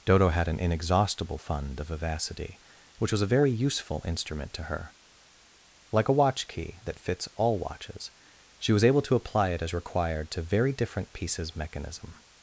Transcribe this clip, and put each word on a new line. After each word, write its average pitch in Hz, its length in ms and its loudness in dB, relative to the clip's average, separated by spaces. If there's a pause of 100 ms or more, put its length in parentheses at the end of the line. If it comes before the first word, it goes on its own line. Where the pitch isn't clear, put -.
Dodo 95 240 6
had 82 180 2
an 80 120 -2
inexhaustible 85 760 0
fund 69 440 -6
of 73 80 -6
vivacity, 80 720 -6 (400)
which 113 120 0
was 104 100 2
a 101 60 2
very 131 240 4
useful 113 540 -2
instrument 78 480 -4
to 82 100 -10
her; 80 300 -8 (1000)
like 107 180 4
a 135 40 4
watch 139 340 4
key - 380 -10
that - 140 -6
fits - 360 -4
all 110 240 2
watches, - 520 -10 (480)
she - 140 2
was 104 100 6
able 135 180 6
to 131 140 2
apply 104 340 2
it 85 120 -2
as 82 120 -4
required 82 580 -2
to - 100 -4
very 107 320 0
different - 400 -6
pieces 82 420 -6
mechanism. 76 600 -10 (280)